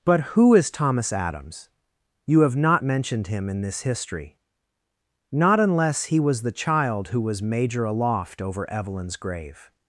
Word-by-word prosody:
But 175 0 +4
who 235 +1 +7
is 180 -9 +5
Thomas 130 -7 -1
Adams? 80 -5 -7 0.6
You 155 +2 +5
have 145 -5 +4
not 160 +3 +3
mentioned 130 -5 -3
him 100 -2 -5
in 100 0 -5
this 100 -1 -5
history." 85 - -6 0.9
"Not 180 +9 +4
unless 165 -8 +2
he 160 -1 +1
was 140 -6 0
the 120 -4 -5
child 130 - -1
who 120 - -2
was 110 -3 -4
major 115 +2 -2
aloft 110 -4 -3
over 95 +1 -7
Evelyn's 95 -4 -7
grave." 85 -7 -11
120 Hz, 160 wpm, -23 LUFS, 100-150 Hz, 0.9 s, who